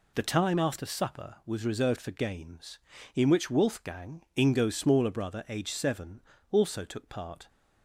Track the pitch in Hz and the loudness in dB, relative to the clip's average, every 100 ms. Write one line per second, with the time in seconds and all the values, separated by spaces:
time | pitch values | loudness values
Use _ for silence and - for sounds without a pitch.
0 | _ - - 160 185 170 160 - 113 - | _ -4 0 2 2 2 0 -2 -8 -4
1 | 143 - - - - 110 117 107 127 120 | -6 -6 -14 -14 -6 -2 -2 2 2 0
2 | - 98 113 90 80 85 - - _ - | -4 -4 -4 -4 -12 -16 -18 -20 _ -20
3 | - - 127 175 - 127 214 - - 87 | -6 2 6 4 4 2 2 0 -12 -12
4 | 90 160 _ - 135 123 113 - 143 135 | -12 -14 _ 4 4 6 2 2 4 4
5 | 117 104 95 104 - 107 95 - 143 117 | 4 -2 -6 -8 -8 -6 -6 -4 -2 -4
6 | 85 101 _ _ _ 202 202 - 85 - | -10 -16 _ _ _ 2 2 -2 -10 -12
7 | _ - 85 - - _ _ _ | _ -12 -10 -12 -20 _ _ _